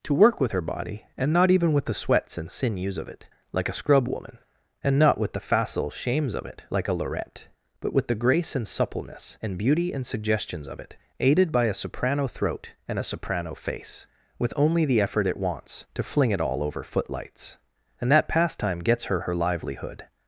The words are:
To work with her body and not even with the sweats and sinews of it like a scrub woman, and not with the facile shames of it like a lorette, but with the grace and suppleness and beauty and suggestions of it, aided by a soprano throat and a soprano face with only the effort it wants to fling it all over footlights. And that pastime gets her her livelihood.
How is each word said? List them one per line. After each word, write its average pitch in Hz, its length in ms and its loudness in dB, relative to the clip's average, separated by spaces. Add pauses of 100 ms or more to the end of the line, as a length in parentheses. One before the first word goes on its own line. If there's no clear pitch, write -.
To - 100 -2
work 202 260 6
with 127 140 0
her 92 100 0
body - 440 -6 (120)
and 143 160 0
not 180 180 6
even 170 220 4
with 147 120 2
the - 100 -2
sweats - 420 0
and 82 140 -6
sinews 98 460 -2
of 67 120 -6
it - 160 -16 (260)
like 92 160 -2
a - 80 -4
scrub 139 320 4
woman, - 300 -8 (460)
and 139 160 2
not 151 200 6
with 107 140 0
the - 80 -4
facile 98 500 0
shames 127 440 -2
of 67 100 -4
it - 260 -12
like 95 160 0
a 98 60 0
lorette, 80 540 -4 (340)
but - 120 -2
with 131 140 2
the 120 80 0
grace 127 400 0
and 117 120 -2
suppleness - 760 -4
and 98 140 -4
beauty 147 340 2
and 131 160 -4
suggestions 104 640 -2
of 76 100 -10
it, - 160 -14 (240)
aided 156 320 4
by 123 140 2
a 104 100 0
soprano 135 540 -2
throat - 420 -4 (160)
and 104 120 -2
a 107 40 -2
soprano 87 520 -4
face - 520 -8 (300)
with 123 180 -2
only 160 300 2
the 127 160 4
effort 101 260 2
it - 100 0
wants - 480 -4 (100)
to - 80 -2
fling 131 280 2
it 95 80 2
all 71 240 0
over 73 220 -2
footlights. - 720 -6 (440)
And 123 80 0
that 143 200 4
pastime 110 500 0
gets 113 260 2
her 90 160 0
her 87 140 -2
livelihood. 85 720 -2 (220)